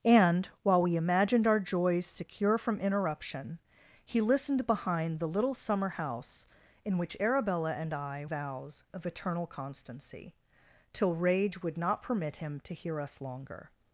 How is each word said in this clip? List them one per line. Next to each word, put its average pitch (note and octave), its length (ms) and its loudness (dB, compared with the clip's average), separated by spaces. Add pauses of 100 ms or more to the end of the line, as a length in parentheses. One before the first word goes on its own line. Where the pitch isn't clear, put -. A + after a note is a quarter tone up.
And, F#3+ 460 6 (140)
while F#3 180 6
we F3 140 4
imagined F#3+ 500 4
our G#3+ 140 4
joys F3+ 460 0
secure - 520 -2
from A3 220 -2
interruption, E3 800 -4 (440)
he - 160 0
listened B3+ 460 2
behind E3 540 0
the E3 80 -2
little G#3+ 260 0
summer G3 360 -2
house C3+ 560 -8 (380)
in F#3+ 140 -2
which F3 220 -4
Arabella G3 540 0
and D#3 200 -4
I C#3+ 320 -6
vows C#3+ 680 -6
of F3 120 -10
eternal E3+ 420 -4
constancy, - 880 -12 (580)
till F3+ 220 2
rage F3+ 480 2
would E3 140 -2
not E3+ 260 -2
permit E3+ 340 -2
him D3 240 -6
to - 140 -10
hear D#3 260 -6
us - 200 -8
longer. C3 500 -10 (220)